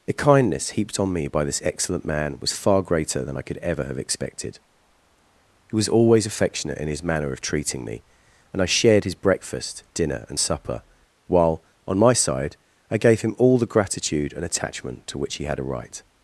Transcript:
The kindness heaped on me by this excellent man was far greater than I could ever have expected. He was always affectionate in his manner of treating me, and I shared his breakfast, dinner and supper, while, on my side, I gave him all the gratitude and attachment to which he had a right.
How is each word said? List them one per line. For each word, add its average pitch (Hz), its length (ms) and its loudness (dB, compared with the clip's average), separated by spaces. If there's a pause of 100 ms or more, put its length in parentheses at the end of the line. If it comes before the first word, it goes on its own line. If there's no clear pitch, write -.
The - 60 -4
kindness 131 580 2
heaped - 280 -4
on 98 140 0
me 80 140 -2
by 76 160 -2
this 71 200 -4
excellent - 420 -4
man 76 340 -4
was - 180 -4
far 98 240 4
greater 80 420 -2
than 69 160 -6
I - 60 -6
could - 160 -10
ever 76 280 -4
have 67 120 -8
expected. - 640 -8 (1120)
He 110 60 -2
was 107 120 2
always 113 380 6
affectionate 85 500 -2
in 76 100 -6
his 76 160 -4
manner 78 300 -2
of 65 80 -10
treating 71 420 -4
me, 55 200 -10 (500)
and 95 80 -2
I 90 60 2
shared 107 380 6
his 87 100 -4
breakfast, - 680 -2 (100)
dinner 67 340 -2
and 71 100 -6
supper, 65 460 -4 (440)
while, 82 360 4 (240)
on 95 100 0
my 117 160 6
side, 71 440 -2 (340)
I 113 60 -2
gave 113 240 4
him 113 160 -2
all 127 200 6
the 117 80 2
gratitude 80 680 -2
and 82 120 -6
attachment - 640 -8
to - 120 -10
which 69 180 -6
he 73 80 -8
had 71 140 -4
a 67 40 -6
right. 65 400 -8 (220)